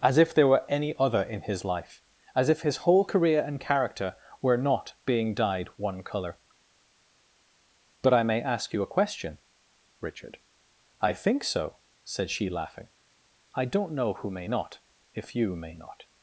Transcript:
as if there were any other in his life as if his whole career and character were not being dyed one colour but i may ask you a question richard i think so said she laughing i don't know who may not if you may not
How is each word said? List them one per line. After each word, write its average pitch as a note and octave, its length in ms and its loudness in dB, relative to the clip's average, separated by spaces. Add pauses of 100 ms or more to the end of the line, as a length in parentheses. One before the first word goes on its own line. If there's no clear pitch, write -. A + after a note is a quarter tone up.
as C3 160 4
if D#3+ 160 6
there C#3+ 140 8
were C3 200 6
any D3 300 -2
other A#2 240 2
in G#2 220 -4
his G2 200 -4
life F2+ 380 -6 (340)
as C3 140 4
if D#3 120 2
his D3 160 -2
whole F#3+ 280 4
career E3 380 2
and C#3+ 160 -6
character B2+ 560 -2 (260)
were B2 160 4
not C3 360 -2 (120)
being A2+ 280 0
dyed G2 440 -2
one F#2+ 240 -4
colour F#2 360 -6 (1600)
but B2+ 120 6
i A#2+ 100 6
may A2+ 180 2
ask B2 320 -4
you G#2 80 0
a G2 60 0
question F3+ 500 -2 (640)
richard - 400 -12 (600)
i F2+ 120 2
think B3+ 300 0
so - 340 -4 (260)
said - 280 -6
she G2 180 -2
laughing E2+ 380 -8 (680)
i C3 120 -2
don't F#3 260 -2
know B2+ 220 0
who G2+ 180 -6
may F2+ 160 -6
not G#2 340 -4 (340)
if - 220 -10
you A2 200 2
may E2 200 -10
not - 300 -18 (180)